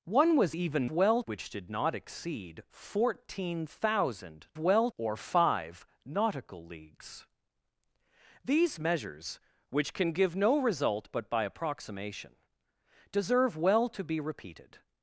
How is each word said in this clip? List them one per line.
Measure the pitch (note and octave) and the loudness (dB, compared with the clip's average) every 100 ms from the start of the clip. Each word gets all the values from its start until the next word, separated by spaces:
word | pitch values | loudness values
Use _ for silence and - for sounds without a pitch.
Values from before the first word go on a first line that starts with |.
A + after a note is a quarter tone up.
One | - A3+ E4 | 2 4 6
was | D#4 F3+ | 6 4
even | E3+ F3 C#3+ B2+ | 0 -2 0 0
well | D#3+ G3 A#3 | 2 4 2
which | G#3+ G#2 - | -2 -8 -6
did | G#2 F2+ | -10 -6
not | G#2+ D3 | -2 -2
exceed | A#2 - - E3+ C#3 F2+ E2 - | -2 -10 -12 -8 -8 -8 -14 -18
fourteen | - - G#3 A#3+ F3+ - - F3+ E3+ D#3 | -20 -6 0 0 -2 -10 -6 -4 -4 -6
thousand | - G#3+ A3 D#3+ G#2+ F2 D#2 - D#3 | -2 0 2 0 -2 -12 -16 -16 -2
well, | E3 G#3 A#3 - | 2 4 2 -2
or | A2+ G#2+ | -4 -4
five | - F3+ E3 G#2 E2 F2+ - _ | 0 4 4 2 -4 -14 -20 _
nautical | - E3+ A3 D#3 - F2+ E2 | -6 -2 0 -2 -10 -14 -12
leagues. | E2 D#2 _ - - - _ _ _ _ _ _ _ _ _ - - | -14 -14 _ -18 -18 -20 _ _ _ _ _ _ _ _ _ -20 -12
These | - D4+ E4+ - | 0 4 4 2
measures, | D#3+ E3+ G#2 D2+ - - _ _ _ | 0 0 -2 -10 -12 -14 _ _ _
which | C#3 D3 | -2 0
can | - E3+ | 0 0
give | D#3+ F#3 F3 | 2 0 4
no | G#3 D4 | 4 4
result | B3+ C#3+ C3 G#2 - | 2 2 2 0 -2
but | B2 A2 | -6 -2
by | A#2 | 0
approximation, | G2+ - D#3+ C#3+ - G2 G#2 G2+ C2+ B1 _ _ _ _ _ _ _ | 0 -2 -4 -4 -8 -8 -8 -10 -16 _ _ _ _ _ _ _ _
deserve | G3+ F3+ B3 B3+ D#3 | -4 2 4 2 2
well | F3 G#3+ A#3 | 4 4 2
to | - | -4
be | D#3 D#3+ | -4 -2
repeated. | D3 - F#2+ D2+ B1+ - _ _ | -4 -8 -12 -16 -20 -20 _ _